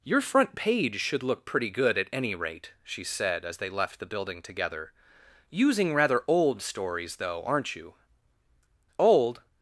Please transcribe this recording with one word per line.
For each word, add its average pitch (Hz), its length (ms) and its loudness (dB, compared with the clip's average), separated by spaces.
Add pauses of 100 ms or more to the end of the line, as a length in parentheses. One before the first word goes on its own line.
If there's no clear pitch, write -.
"Your 262 180 2
front - 340 2
page 160 440 0
should - 240 -2
look 127 220 -2
pretty 123 240 -2
good 110 280 2
at 98 140 0
any 127 220 -2
rate," 85 400 -8 (100)
she - 200 -12
said 87 420 -2
as 85 120 -8
they 95 120 -6
left 95 300 -4
the 98 60 -8
building 95 360 -6
together. 87 520 -6 (580)
"Using 202 440 2
rather 147 340 4
old 147 340 4
stories 87 540 -6
though, 87 280 -4
aren't 139 300 -2
you?" 85 200 -16 (1040)
"Old?" 151 440 4 (200)